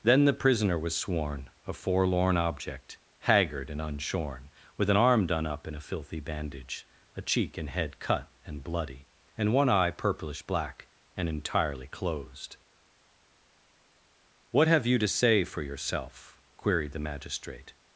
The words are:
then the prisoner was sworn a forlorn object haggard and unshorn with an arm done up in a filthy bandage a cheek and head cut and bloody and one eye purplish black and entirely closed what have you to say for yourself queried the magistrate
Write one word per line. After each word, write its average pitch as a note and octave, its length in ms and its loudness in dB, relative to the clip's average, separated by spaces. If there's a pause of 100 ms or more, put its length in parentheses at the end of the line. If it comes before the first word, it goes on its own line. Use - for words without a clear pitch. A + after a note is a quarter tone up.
then C3+ 220 6
the C#3 80 6
prisoner G#2+ 460 4
was E2 180 -2
sworn D2 540 -2 (160)
a F2+ 60 -6
forlorn F#2 640 2
object E2 640 -4 (220)
haggard D2+ 500 2
and D2 100 -6
unshorn D2 720 -4 (260)
with G2 140 0
an G2 80 6
arm A2+ 300 4
done D#2+ 180 0
up D2+ 220 -6
in D2+ 80 -8
a D2+ 60 -8
filthy D#2+ 380 -8
bandage D2+ 680 -8 (280)
a G2 60 -8
cheek - 340 -2
and D#2 140 -6
head D#2+ 300 -4
cut D2 280 -2 (160)
and D2+ 200 -10
bloody C#2+ 440 -6 (300)
and G#2+ 160 2
one C#3 160 4
eye F#2 220 4
purplish E2 500 -4
black D#2+ 480 -4 (300)
and F2 120 -2
entirely D2+ 600 -2
closed C#2+ 720 -8 (1900)
what D3 160 4
have D#3 180 4
you B2 140 4
to G#2+ 80 2
say A2 360 4
for E2 200 -6
yourself C#2+ 800 -8 (140)
queried E2 340 0
the D2+ 80 -8
magistrate C#2+ 720 -10 (240)